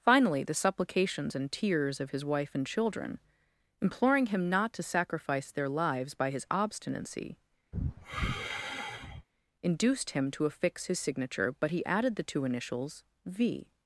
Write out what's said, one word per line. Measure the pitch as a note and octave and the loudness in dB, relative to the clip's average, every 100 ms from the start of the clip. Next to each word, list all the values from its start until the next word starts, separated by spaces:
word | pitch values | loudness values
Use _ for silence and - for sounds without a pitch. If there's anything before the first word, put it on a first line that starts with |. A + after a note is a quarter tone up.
Finally | - C4 A#3 C#3+ | 8 8 6 2
the | C#3+ | 0
supplications | D#3 F#3+ - F3+ F#3 F#3+ - C#3+ | 2 2 2 0 2 2 0 -4
and | C#3 C#3 | -4 -6
tears | - G#3 E3 C#3 C3+ | -2 0 2 0 -2
of | C3+ | -4
his | C#3 | -4
wife | C#3+ D3 C#3+ | 0 -2 0
and | C#3 C3+ | -2 -2
children, | - A3+ - A#1+ - _ _ _ _ _ _ | 0 0 -2 -8 -10 _ _ _ _ _ _
imploring | F#3+ - B3 C#4 A#3+ | -2 4 6 6 4
him | G3 F3 | 2 4
not | F#3 G3+ | 2 2
to | - | -4
sacrifice | - F3 F3 D#3+ - C#3 - | 0 0 0 -4 0 -2 -2
their | - C#3 | -2 0
lives | D3 E3 C3 C3 | 2 2 0 -4
by | - C3+ | -2 0
his | C3+ - | 0 -2
obstinacy, | F#3 G#3+ - - - - - - - _ _ _ - - - - - - - - - - - - - - - - _ _ _ | 0 0 -4 -6 -6 -6 -8 -10 -12 _ _ _ -4 -4 -6 -10 -4 -2 -2 -6 -8 -8 -8 -8 -10 -14 -16 -18 _ _ _
induced | F3 E3 A#3 C4+ - | -2 2 2 2 -2
him | D3 C3+ | -2 -2
to | - | 0
affix | D3+ - F3 - - | -2 2 -2 -2 -4
his | F3+ | -2
signature, | - C3 B2+ - G#2 | -2 -2 -4 0 -2
but | D3 D3+ | 0 -2
he | F3 - | 0 0
added | F#3+ B3+ G3+ | 0 0 -2
the | |
two | E3 D3 | -4 -2
initials | C3 B2 - B2 C#3+ - _ _ | -2 -2 -4 -6 -6 -10 _ _
V. | F#3 F#3 A#3+ - - _ | -12 0 0 0 -10 _